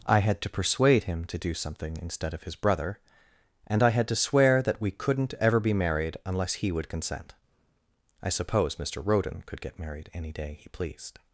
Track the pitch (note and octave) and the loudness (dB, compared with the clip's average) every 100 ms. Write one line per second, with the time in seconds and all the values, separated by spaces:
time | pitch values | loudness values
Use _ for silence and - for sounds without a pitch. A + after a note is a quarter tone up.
0 | - G#2+ G#2 G2 - - F#2 - C3+ B2 | 4 4 4 0 -2 -4 -2 2 4 4
1 | - E2 E2 F2 F2+ D#2+ D#2 D#2 D#2+ D#2+ | 2 -6 -6 -4 -4 -4 -8 -6 -8 -6
2 | E2 - D#2+ D#2 - - G#2 F#2+ D#2 G#2 | -8 -6 -6 -6 -10 -2 0 2 -2 -8
3 | _ _ _ _ _ _ - G#2+ A#2+ A2+ | _ _ _ _ _ _ -2 4 4 4
4 | A2+ A2+ - C#3 C3+ C3 B2+ - G#2 - | 0 0 2 6 6 6 2 -2 -4 -2
5 | - C3+ C3 - A2+ A2+ A2 G2+ F2 D#2 | -2 0 -2 2 4 4 2 2 2 0
6 | D#2+ - - F#2 F2+ - G2+ E2 D#2+ E2 | -2 -4 -4 -2 -2 -2 -2 -2 -4 -6
7 | - D2+ - _ _ _ _ _ _ _ | -6 -8 -10 _ _ _ _ _ _ _
8 | _ _ F2+ - F2 A2 D#2 - D2 - | _ _ -4 -4 0 0 0 -2 -8 -6
9 | G2 G#2+ E2+ D#2+ - - - - D#2+ D2+ | 2 2 0 -8 -10 -10 -10 -8 -8 -10
10 | D#2 E2 D#2+ D2+ D2+ D2 - - F2 - | -10 -8 -8 -6 -8 -10 -16 -8 -8 -8
11 | - - _ | -18 -18 _